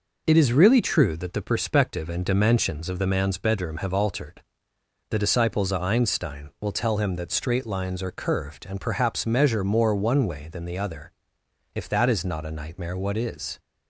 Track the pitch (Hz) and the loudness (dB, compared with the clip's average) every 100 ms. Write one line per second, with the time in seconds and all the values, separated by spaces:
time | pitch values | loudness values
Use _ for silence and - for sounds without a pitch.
0 | _ _ - 160 131 123 202 262 - - | _ _ 4 4 6 6 8 6 4 2
1 | 107 80 87 104 - 113 - 147 131 - | 2 2 -4 -4 -2 -2 2 2 2 -4
2 | 80 87 90 98 107 117 - 76 82 92 | -4 -2 2 4 4 4 0 -4 -6 -2
3 | 95 95 98 95 110 107 85 80 95 95 | 0 2 0 0 -2 0 -2 -4 -2 0
4 | 104 - 73 - _ _ _ _ _ _ | 0 -2 -12 -14 _ _ _ _ _ _
5 | _ 107 101 127 113 107 95 92 90 117 | _ 0 2 2 2 0 0 0 0 2
6 | 120 - 76 71 73 _ 104 - 117 104 | 2 0 -6 -8 -14 _ -6 -2 -2 0
7 | 104 87 87 - - 123 117 95 92 90 | 0 -2 -4 -4 -2 -2 -2 -4 -2 -4
8 | 92 - - 120 71 - 92 98 - 101 | -6 -4 -2 -2 -4 -12 -8 -6 -4 0
9 | 120 - 113 120 143 113 98 110 113 104 | -2 0 0 2 2 2 2 2 2 2
10 | 107 143 107 71 80 87 87 90 101 78 | 2 2 0 -4 -8 -8 -6 -4 -4 -6
11 | - _ _ _ _ _ _ 104 - 104 | -14 _ _ _ _ _ _ -10 -2 0
12 | 123 101 90 80 78 78 78 80 87 92 | 2 0 -2 -4 -6 -8 -8 -8 -6 -4
13 | 98 101 120 - - - _ _ | -2 -2 -4 -6 -10 -12 _ _